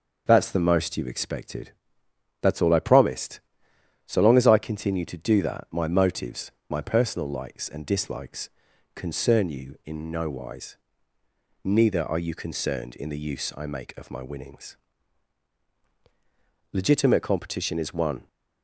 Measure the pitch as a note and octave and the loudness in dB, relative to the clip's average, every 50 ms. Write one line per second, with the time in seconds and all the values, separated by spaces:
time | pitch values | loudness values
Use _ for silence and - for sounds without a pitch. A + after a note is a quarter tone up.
0 | _ _ _ _ _ - A2+ G#2+ - - - F#2 F2 F2 F2 E2 D#2+ - - E2 | _ _ _ _ _ 6 6 6 6 2 0 2 4 4 4 2 2 -2 -6 -6
1 | C#2+ B1+ A#1+ - - _ D2 C2 - - - A#1 A1 - _ _ _ _ _ _ | -6 -6 -6 -8 -6 _ -8 -8 -8 -10 -10 -10 -10 -12 _ _ _ _ _ _
2 | _ _ _ _ _ _ _ _ - G2 - - F2+ E2 E2+ D#2+ - - B2+ C3+ | _ _ _ _ _ _ _ _ 0 0 2 4 4 4 4 2 6 6 6 6
3 | A2+ D2 C2 - - - - - _ _ _ _ _ _ _ _ _ _ _ _ | 6 4 -2 -6 -10 -14 -14 -18 _ _ _ _ _ _ _ _ _ _ _ _
4 | _ - - F#2 F#2+ A2 B2 B2+ A2+ B2+ A2 G#2 - - G#2+ G2+ - G2+ F#2+ F2+ | _ -4 0 4 6 6 6 8 8 6 6 6 4 -4 -8 -4 -2 -2 -2 -2
5 | E2+ - - E2 _ - A2 G2+ E2+ C2+ - - - _ - F2 E2 D#2+ F2 F#2+ | -4 -4 -8 -6 _ 2 2 4 4 0 -4 -6 -12 _ -4 -2 -2 2 4 4
6 | F#2+ F#2 - - - A#1+ A1 - - - _ _ _ _ D#2 D2+ D2 - - A2+ | 4 4 2 -2 -10 -8 -8 -12 -14 -14 _ _ _ _ -6 -6 -4 0 2 2
7 | B2 A2 - F#2 D#2 C#2+ C#2+ B1+ C2+ - _ - - - - D#2 D2+ - G2 F#2 | 2 2 -2 -6 -4 -4 -4 -6 -8 -10 _ -12 -12 -10 -8 -10 -2 0 0 0
8 | - - B1 C2 C#2 - - - - - _ _ _ _ _ _ _ _ _ - | 0 -6 -8 -8 -8 -12 -12 -14 -14 -14 _ _ _ _ _ _ _ _ _ -8
9 | - E2+ D#2+ - - A#2+ A#2 A2 G2 E2+ D2 C2 C2 C2+ C#2 - _ D#2 D#2 D#2 | -8 -6 -6 -2 2 2 4 4 2 0 -4 -8 -10 -12 -16 -16 _ -10 -8 -8
10 | D#2 D#2+ E2 E2 E2 D#2 C#2 B1+ B1+ A#1 A#1 C2 - - - _ _ _ _ _ | -6 -6 -4 -4 -4 -4 -4 -6 -8 -10 -12 -12 -14 -16 -18 _ _ _ _ _
11 | _ _ _ _ _ _ _ _ _ _ _ _ _ F#2+ G2+ A2 A2+ A2 F#2 F2 | _ _ _ _ _ _ _ _ _ _ _ _ _ 2 4 4 4 4 4 0
12 | D#2 - C#2+ E2+ E2+ E2 D#2+ - - E2 D#2+ - - D2+ C#2+ B1 A#1 A#1+ A#1+ - | -2 0 -2 -2 -2 -4 -6 -6 -8 -8 -8 -4 -4 -4 -4 -4 -6 -10 -10 -8
13 | C#2+ D2+ D2 D2 D2+ D2+ C#2 C2+ - - - - D2+ D2 D2 C2+ B1+ - - - | -6 -6 -6 -4 -4 -6 -6 -6 -6 -10 -8 -8 -8 -6 -6 -8 -10 -12 -16 -16
14 | B1 - C2 B1+ C2 C2 C#2+ C2+ C2+ C2+ C#2 C2+ - - - _ _ _ _ _ | -14 -12 -10 -10 -10 -10 -10 -10 -10 -14 -16 -18 -20 -20 -20 _ _ _ _ _
15 | _ _ _ _ _ _ _ _ _ _ _ _ _ _ _ _ _ _ _ _ | _ _ _ _ _ _ _ _ _ _ _ _ _ _ _ _ _ _ _ _
16 | _ _ _ _ _ _ _ _ _ _ _ _ _ _ - F#2+ F#2+ - D3 - | _ _ _ _ _ _ _ _ _ _ _ _ _ _ -4 -2 2 2 2 4
17 | - B2 A2+ F2+ - - G2+ F2 - - - G2 F2 - E2+ E2 D#2+ - - E2 | 4 4 4 2 2 0 -2 -2 -2 -6 -8 -6 -6 -4 -4 -4 -4 -4 -2 -2
18 | E2 D#2 C2+ A#1 A1+ _ _ _ _ _ _ _ | -2 -2 -2 -6 -10 _ _ _ _ _ _ _